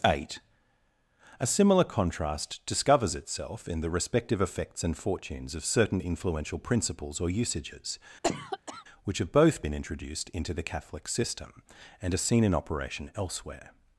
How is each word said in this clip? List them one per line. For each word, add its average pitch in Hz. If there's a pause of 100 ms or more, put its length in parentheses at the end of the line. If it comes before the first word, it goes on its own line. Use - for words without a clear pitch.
Eight, 78 (1000)
A 135
similar 196
contrast 80
discovers 120
itself 73
in 80
the 82
respective 95
effects -
and 82
fortunes 71
of 82
certain 101
influential 82
principles 76
or 87
usages, - (1080)
which 98
have 85
both 151
been 76
introduced 71
into 82
the -
Catholic -
system, - (400)
and 92
are -
seen 117
in 98
operation 71
elsewhere. - (260)